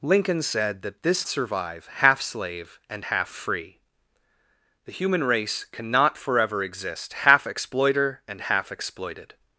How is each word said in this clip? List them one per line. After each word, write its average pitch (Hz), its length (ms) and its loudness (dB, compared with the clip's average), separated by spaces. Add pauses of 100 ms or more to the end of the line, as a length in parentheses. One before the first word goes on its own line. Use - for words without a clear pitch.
Lincoln 180 380 2
said 107 400 -2
that 101 220 -10
this - 240 2
survive 92 600 -4
half 135 340 4
slave 87 580 -8 (120)
and 104 140 -10
half 92 240 -2
free. 92 520 -6 (1040)
The - 60 -12
human 185 300 0
race 117 440 0
cannot 127 520 0
forever 107 460 0
exist 92 500 -8
half 143 320 6
exploiter 135 800 0
and 98 160 -12
half 98 300 -2
exploited. 87 640 -10 (220)